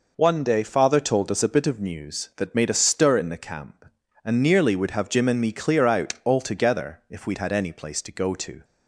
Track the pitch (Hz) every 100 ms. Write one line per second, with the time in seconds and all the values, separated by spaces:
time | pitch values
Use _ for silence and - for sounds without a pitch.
0 | _ - 160 165 127 110 110 139 135 147
1 | 147 107 98 101 110 147 143 113 98 80
2 | 73 - - - - 123 113 104 - -
3 | 151 120 82 85 - 78 69 - - _
4 | _ _ 113 120 143 190 139 92 95 107
5 | 95 123 127 120 113 - - 156 123 107
6 | 76 - - 131 - 101 120 107 69 80
7 | _ 87 - 95 92 101 92 - 76 73
8 | - - 92 92 - 67 _ _